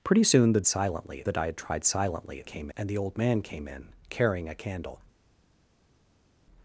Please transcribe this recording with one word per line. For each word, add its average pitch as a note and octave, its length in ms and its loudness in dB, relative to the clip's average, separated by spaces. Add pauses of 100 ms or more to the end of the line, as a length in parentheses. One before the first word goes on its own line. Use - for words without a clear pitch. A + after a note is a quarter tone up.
Pretty G#3+ 200 6
soon A#2 300 6
the G#2+ 100 4
silently E2+ 600 -2
that E2 140 -2
I D#2+ 100 0
had D#2+ 100 -6
tried D#2 260 -6
silently F2 600 -2
came D2 320 -10
and G#2 140 -4
the G#2 80 -2
old G2 200 -4
man A2+ 240 2
came D2+ 260 -12
in, C#2 220 -14 (200)
carrying F#2 400 0
a D#2+ 60 -12
candle. F2 460 -10 (1600)